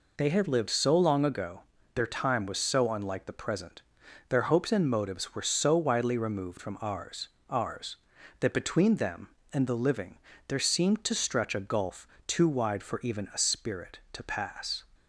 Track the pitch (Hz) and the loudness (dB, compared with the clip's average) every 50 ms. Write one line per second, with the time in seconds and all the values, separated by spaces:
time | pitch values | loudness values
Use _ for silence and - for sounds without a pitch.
0 | _ _ _ - 143 147 160 208 196 160 131 120 107 - - - - 135 151 180 | _ _ _ 0 0 2 4 2 2 4 2 2 2 2 -2 0 4 4 6 6
1 | 180 160 143 143 143 147 120 104 92 87 87 - - _ _ _ _ _ _ 131 | 6 6 6 4 4 2 0 -2 -4 -6 -8 -14 -18 _ _ _ _ _ _ -2
2 | 117 - - - - 135 127 117 101 98 95 - - - - 135 123 113 113 104 | -2 -2 -2 -2 0 2 2 2 0 -2 -4 -4 -2 0 2 2 2 2 0 -2
3 | 101 98 95 92 - - - - - - 107 92 90 85 _ - _ _ _ _ | -4 -4 -6 -6 -8 -12 -14 -8 -4 -4 -4 -4 -6 -12 _ -20 _ _ _ _
4 | - - - - _ _ 131 123 113 - 151 175 180 - 233 208 170 135 120 107 | -20 -20 -20 -20 _ _ 2 2 4 4 2 2 4 2 2 2 4 4 2 2
5 | 104 98 92 92 - - - 110 - - - - - 147 160 175 160 143 120 120 | 0 -2 -4 -8 -10 -8 -8 -6 -4 -2 -2 2 2 4 4 4 4 2 2 2
6 | 120 120 123 117 113 110 107 98 92 90 87 - - 107 98 - 113 107 101 87 | 2 2 0 0 0 -2 -2 -4 -4 -6 -10 -10 -10 -10 -8 -6 -6 -6 -6 -6
7 | - - - - - - _ _ _ - 139 123 107 - - - - - - _ | -8 -10 -10 -12 -12 -12 _ _ _ -4 -2 -2 -2 -2 -6 -10 -12 -12 -14 _
8 | _ _ _ - - - - _ - 123 - 127 - - - 160 185 220 214 139 | _ _ _ -20 -20 -20 -6 _ -2 0 0 0 -4 0 2 4 4 4 4 2
9 | 120 92 85 87 95 - _ _ _ _ - 143 131 123 123 117 120 139 131 110 | 0 -4 -4 -8 -14 -18 _ _ _ _ 0 0 0 2 0 0 2 0 0 0
10 | 92 90 - _ _ - - - _ - 135 131 - - - - 175 190 214 220 | -4 -10 -12 _ _ -20 -20 -20 _ -6 -4 0 0 0 2 4 4 4 4 2
11 | - - 233 - - - - 123 104 - - 104 95 - - 107 95 90 - - | 0 -4 -2 -2 -2 0 0 0 0 0 -2 -6 -4 -2 0 0 0 -2 -4 -10
12 | - _ - - _ - - - 170 165 143 123 113 107 104 98 - - - - | -20 _ -20 -16 _ -4 2 2 4 4 4 0 0 0 -2 -4 -4 -6 -6 -4
13 | - 120 107 104 98 - - - - - - - _ 117 98 90 85 - - - | -4 -4 -4 -4 -6 -6 -4 -2 0 0 -2 -2 _ -8 -6 -6 -10 -14 -16 -20
14 | - _ - - - - - 107 101 92 - - - - - - - _ - _ | -18 _ -14 -14 -10 -6 -6 -6 -6 -6 -8 -12 -8 -8 -8 -8 -10 _ -20 _
15 | _ | _